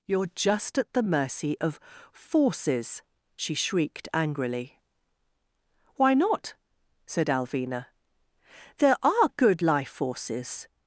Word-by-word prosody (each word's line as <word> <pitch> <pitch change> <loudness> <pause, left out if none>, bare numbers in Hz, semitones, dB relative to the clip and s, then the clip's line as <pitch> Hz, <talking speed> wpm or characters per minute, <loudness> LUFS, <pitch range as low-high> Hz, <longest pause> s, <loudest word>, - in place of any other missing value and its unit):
You're 190 -2 0
just 210 +5 0
at 265 - -1
the 250 - +2
mercy 150 - -1
of 160 -1 -3 0.3
Forces," 160 - 0 0.3
she 155 - -3
shrieked 155 0 -1
angrily. 135 -5 -3 1.2
"Why 265 -1 +5
not?" 355 +11 +1 0.5
said 165 -3 -1
Alvina. 130 -2 -2 0.9
"There 280 -3 +6
are 385 - +5
good 200 -9 +4
life 150 -5 +2
forces. 125 -1 -6
160 Hz, 105 wpm, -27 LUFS, -, 1.2 s, There